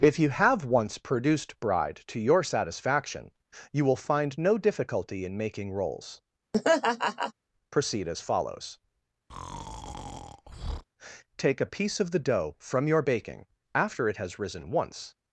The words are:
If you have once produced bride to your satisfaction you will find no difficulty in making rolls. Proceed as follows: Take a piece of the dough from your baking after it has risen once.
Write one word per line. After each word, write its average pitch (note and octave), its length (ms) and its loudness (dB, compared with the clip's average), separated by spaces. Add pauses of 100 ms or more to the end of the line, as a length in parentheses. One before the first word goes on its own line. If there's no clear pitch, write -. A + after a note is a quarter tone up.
If D3 160 6
you D3+ 140 4
have G3 340 4
once A#2 320 2
produced C#3 640 0
bride E2+ 480 0
to - 120 -6
your C#3 220 6
satisfaction A2+ 880 -2 (440)
you C#3+ 100 2
will C3 140 4
find D3 420 0
no F#3+ 220 2
difficulty G#2 680 -2
in F#2+ 120 -6
making G#2 340 -4
rolls. F#2 500 -6 (1500)
Proceed A2+ 360 0
as E2 140 -6
follows: D#2+ 580 -4 (2500)
Take C#3 220 2
a - 60 2
piece - 340 -4
of F3 120 0
the F3 80 0
dough G2+ 400 0
from C3+ 280 0
your D#3 160 4
baking B2 460 -2 (260)
after D3+ 340 2
it G#2 100 0
has F#2 200 -6
risen F2 320 -6
once. - 460 -4 (180)